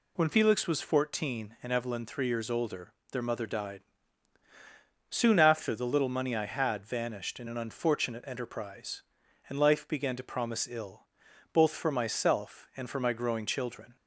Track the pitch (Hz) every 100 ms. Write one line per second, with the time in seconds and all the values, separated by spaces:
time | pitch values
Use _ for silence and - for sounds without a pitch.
0 | _ - 160 214 214 208 - 151 - 156
1 | 151 - 147 120 107 - 127 123 123 120
2 | 113 - 127 117 110 120 117 92 87 _
3 | _ 127 120 117 110 110 101 98 _ _
4 | _ _ _ _ _ - - - _ _
5 | _ - 233 196 156 156 - 110 123 143
6 | 131 127 131 113 104 123 131 104 101 120
7 | 117 104 - - 120 117 113 - 165 147
8 | - 113 - 123 120 - 101 104 - -
9 | _ _ _ _ - 139 147 147 - 143
10 | 135 127 - 135 117 113 - 120 101 95
11 | _ _ _ - _ 170 160 - 160 135
12 | 113 - 175 117 104 - - - 127 135
13 | 123 113 120 113 107 - 123 - - _